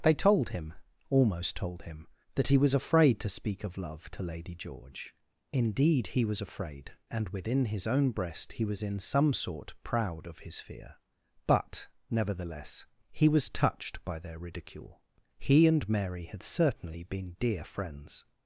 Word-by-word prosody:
They 160 - +6
told 200 +5 +3
him, 80 -2 -8 0.4
almost 105 -11 +2
told 90 0 -7
him, 80 -1 -14 0.3
that - - +3
he 140 - +6
was 140 0 +5
afraid 140 -1 +4
to 105 - -2
speak 100 +1 0
of 100 -3 -8
love 80 -3 -9
to - - -8
Lady 85 0 -9
George. 70 -5 -12 0.4
Indeed 130 +2 +1
he 125 -3 0
was 105 0 +2
afraid, 75 -7 -8 0.2
and 110 -4 -4
within 115 +8 -2
his 105 -5 -2
own 130 +3 +1
breast 90 -7 -4
he 115 - -3
was 105 -1 +2
in 100 -1 -4
some 140 +7 +5
sort 80 - 0
proud 105 -9 -4
of 85 -2 -13
his - - -4
fear. - - -15 0.5
But, - - +1 0.2
nevertheless, 90 - -3 0.3
he 155 - +3
was 155 -3 +7
touched - - -1
by 90 - -6
their 80 0 -12
ridicule. 85 -1 -14 0.4
He 150 +4 +6
and 160 -8 +2
Mary 95 -5 -3
had 95 +3 -5
certainly 90 - +4
been 90 -1 -9
dear 110 -9 -2
friends. 75 -8 -9
100 Hz, 165 wpm, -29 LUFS, 85-130 Hz, 0.5 s, was